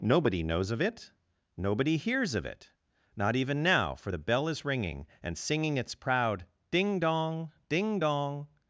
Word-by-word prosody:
Nobody 90 - +4
knows 85 +5 -1
of 115 - -2
it! 215 - -2 0.4
Nobody 105 - +1
hears 230 - 0
of - - -1
it! - - -12 0.4
Not 100 +4 +1
even 140 +3 +1
now, 185 +3 +5
for 100 - -8
the 90 -4 -3
bell 120 - +1
is 160 - -3
ringing 90 - -3 0.2
and 85 -1 -5
singing 150 -1 0
its 125 -4 -3
proud 115 -9 +1 0.2
Ding 190 +2 +2
dong, 160 -1 0 0.2
ding 195 +6 +1
dong!' 145 -2 -1
145 Hz, 165 wpm, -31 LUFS, 105-160 Hz, 0.4 s, now